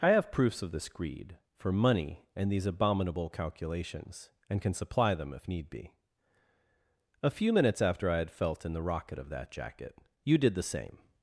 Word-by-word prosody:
I 170 Hz, -, +8 dB
have 210 Hz, 0 st, +6 dB
proofs 120 Hz, -6 st, +2 dB
of 90 Hz, -, -6 dB
this 80 Hz, -, -5 dB
greed -, -, -9 dB, 0.2 s
for 95 Hz, -, -2 dB
money 100 Hz, -, +3 dB
and 100 Hz, +1 st, 0 dB
these 100 Hz, -1 st, 0 dB
abominable 95 Hz, -3 st, +1 dB
calculations 85 Hz, +3 st, -7 dB, 0.2 s
and 100 Hz, +1 st, 0 dB
can 100 Hz, -1 st, 0 dB
supply 110 Hz, +4 st, +2 dB
them 80 Hz, -5 st, -6 dB
if 70 Hz, +8 st, -9 dB
need 85 Hz, -6 st, -5 dB
be. -, -, -13 dB, 1.2 s
A 145 Hz, -, +3 dB
few 220 Hz, +8 st, +2 dB
minutes 145 Hz, -, +5 dB
after 90 Hz, +2 st, +2 dB
I 85 Hz, -1 st, +2 dB
had 80 Hz, -1 st, -2 dB
felt 80 Hz, -4 st, -3 dB
in 80 Hz, -1 st, -4 dB
the 80 Hz, -, -4 dB
rocket 85 Hz, -1 st, -4 dB
of -, -, -10 dB
that -, -, -8 dB
jacket, -, -, -10 dB, 0.3 s
you 155 Hz, +3 st, +6 dB
did 130 Hz, -8 st, +5 dB
the 90 Hz, -, -1 dB
same. -, -, -6 dB
95 Hz, 195 wpm, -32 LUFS, 85-110 Hz, 1.2 s, I